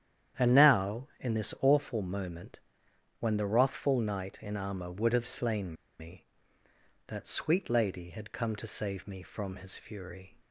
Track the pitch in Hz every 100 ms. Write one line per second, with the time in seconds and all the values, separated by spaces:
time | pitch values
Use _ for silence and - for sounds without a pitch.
0 | _ _ _ - 123 127 147 107 98 110
1 | 135 _ 127 110 104 - 135 147 - 113
2 | 92 101 92 85 101 - _ _ _ _
3 | _ _ 113 107 101 113 131 - 143 131
4 | 107 98 95 - 104 104 98 95 87 90
5 | 117 123 117 - 120 107 95 80 _ -
6 | 82 87 _ _ _ _ _ _ _ _
7 | - 104 - - - 185 - 120 104 90
8 | 87 110 104 - 113 107 113 - 104 98
9 | - 95 92 - 98 95 92 - - 104
10 | 90 90 95 - _